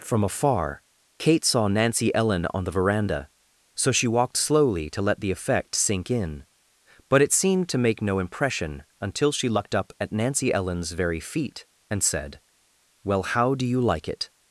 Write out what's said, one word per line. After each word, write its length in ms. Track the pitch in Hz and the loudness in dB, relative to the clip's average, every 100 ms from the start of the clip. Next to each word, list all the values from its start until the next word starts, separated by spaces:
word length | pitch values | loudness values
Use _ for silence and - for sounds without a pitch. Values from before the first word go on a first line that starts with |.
From 220 | - 113 | 0 0
afar, 580 | 98 - 143 110 76 71 _ _ _ _ | 0 0 0 0 -2 -6 _ _ _ _
Kate 260 | 160 160 | 2 2
saw 220 | - 123 104 | 2 2 2
Nancy 460 | 101 117 - 120 | 2 0 0 0
Ellen 320 | - 113 92 82 | 2 2 0 0
on 100 | 98 | -2
the 80 | 92 | -2
veranda, 580 | 87 92 104 101 76 76 _ _ _ _ | 0 2 2 0 -4 -6 _ _ _ _
so 160 | - 135 | -2 0
she 160 | 120 123 | 2 2
walked 280 | 117 127 | 0 0
slowly 540 | - - 151 143 87 78 | -2 2 4 4 2 -4
to 120 | - | -2
let 200 | 101 - | 0 0
the 80 | 101 | -2
effect 440 | 90 - 110 - | -4 0 -2 0
sink 340 | - - 95 87 | -2 0 -2 -2
in, 360 | 123 87 73 - _ _ _ _ - _ | -2 -2 -6 -14 _ _ _ _ -20 _
but 140 | 135 | 4
it 100 | 139 | 4
seemed 380 | - 190 185 180 | 4 2 2 0
to 80 | 131 | 2
make 240 | 120 110 | 2 2
no 160 | 104 95 | 0 0
impression 680 | 90 - 139 - 82 71 - _ | -2 -2 -2 -2 -6 -8 -16 _
until 320 | 101 - 147 | -8 0 0
she 160 | 147 127 | 0 0
looked 280 | 107 - | -2 0
up 180 | 104 - - | -2 -2 -8
at 120 | 101 | -4
Nancy 400 | 107 120 139 127 | -2 0 0 0
Ellen's 420 | 98 92 87 85 | 0 0 -4 -4
very 260 | 85 87 82 | -2 -2 -2
feet 480 | - 92 - - - _ _ | -6 -6 -6 -10 -20 _ _
and 140 | 101 | -2
said: 380 | - 80 71 69 _ _ _ _ _ _ | 0 -2 -8 -16 _ _ _ _ _ _
"Well, 180 | 95 98 | -2 -2
how 320 | - 120 123 | 0 0 0
do 120 | 135 | 0
you 140 | 127 127 | 0 0
like 280 | 120 80 - | 2 0 -4
it?" 240 | - - _ _ | -8 -10 _ _